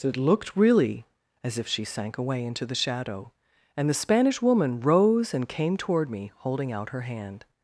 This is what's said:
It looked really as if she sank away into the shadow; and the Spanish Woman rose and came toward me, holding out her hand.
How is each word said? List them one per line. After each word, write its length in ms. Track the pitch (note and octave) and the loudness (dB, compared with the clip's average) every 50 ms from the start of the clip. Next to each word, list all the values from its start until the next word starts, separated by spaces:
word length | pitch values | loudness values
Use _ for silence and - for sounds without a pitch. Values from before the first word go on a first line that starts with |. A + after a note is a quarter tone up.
| - | -2
It 140 | C3+ A#2 | -2 -2
looked 380 | B2+ C3 D3 G3+ G#3+ - - - | 0 2 2 2 2 0 -6 2
really 500 | F#3+ G#3+ A#3 A#3+ G#3+ C3+ G#2+ G#2+ A2+ - _ _ _ _ _ _ _ - | 4 6 6 6 6 4 2 -2 -8 -12 _ _ _ _ _ _ _ -8
as 160 | A#2+ A2 A#2+ | -6 -4 -4
if 80 | A2+ | -4
she 160 | - - - G#2+ | -4 -4 -6 -6
sank 340 | - - A#2+ G2+ G#2+ - | -6 -6 -6 -6 -6 -6
away 260 | - B2 C3 C3+ B2 A#2+ | -4 -4 -2 -2 -2 -4
into 220 | A#2 A#2 - B2+ | -6 -6 -6 -6
the 80 | A#2+ B2+ | -6 -4
shadow; 600 | - - C#3 B2 B2 B2+ B2 G2+ F#2+ G2 A2 _ _ _ _ _ _ _ _ _ | -4 -2 -2 -4 -4 -6 -6 -8 -8 -10 -14 _ _ _ _ _ _ _ _ _
and 100 | - C#3+ | -2 0
the 60 | D3 C#3+ | 0 0
Spanish 480 | - - - G#3 A#3 B3+ C4+ C4 - | 0 2 2 4 4 4 2 2 2
Woman 380 | A#3 B3 B3 A3 D#3+ C3 A#2+ A#2+ | 2 2 4 4 2 0 -2 0
rose 520 | A#2 D3 D#3+ F#3 G3+ G#3+ A3+ A#3 A#3 - | 2 4 6 6 6 6 4 2 0 -2
and 160 | - C3 B2+ | -2 -4 -4
came 300 | - - - D#3 E3 F#3+ | -4 -4 -2 -2 -2 -2
toward 340 | F#3+ - - F3 D#3+ D#3 C3+ | -2 -2 -2 0 0 0 -2
me, 220 | A2 G2 G2+ G2+ _ | -6 -8 -8 -10 _
holding 360 | _ - C3 C3 C3+ C#3 C3 | _ -6 -4 -4 -4 -4 -4
out 180 | A2+ G#2 G#2+ - | -6 -6 -8 -8
her 120 | - B2+ | -8 -8
hand. 420 | B2 B2 A#2+ A2+ G2+ G2 G2 G#2+ - _ _ _ | -8 -8 -8 -8 -10 -10 -12 -14 -18 _ _ _